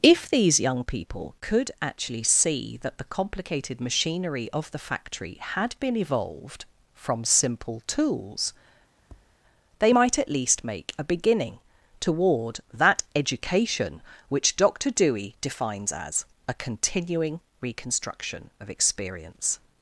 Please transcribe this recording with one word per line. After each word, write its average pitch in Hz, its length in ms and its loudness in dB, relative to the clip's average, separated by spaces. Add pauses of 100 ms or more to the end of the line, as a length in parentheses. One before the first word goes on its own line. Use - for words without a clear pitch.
If 330 280 8
these 202 280 6
young 127 240 0
people - 580 -8
could 233 280 0 (100)
actually 120 440 -6
see 113 580 2
that - 160 -6
the - 60 -8
complicated 175 760 -4
machinery 170 720 -2
of 151 200 -4
the 151 80 -8
factory - 600 -8
had - 400 -4
been 262 160 -2
evolved 127 720 -4 (300)
from 117 280 -4
simple 117 600 0
tools, 123 680 -2 (1300)
they 233 160 6
might 247 260 6
at - 120 -2
least 135 340 0
make 107 340 -8
a 147 60 -6
beginning 175 560 2 (400)
toward 156 580 2 (160)
that 160 300 4 (100)
education 143 880 0 (280)
which - 260 0
Doctor - 340 4
Dewey 120 520 0
defines 104 500 -4
as - 340 -6 (220)
"a 123 60 -4
continuing 165 840 -2 (200)
reconstruction - 1000 -6
of 101 100 -16
experience." - 920 -4 (220)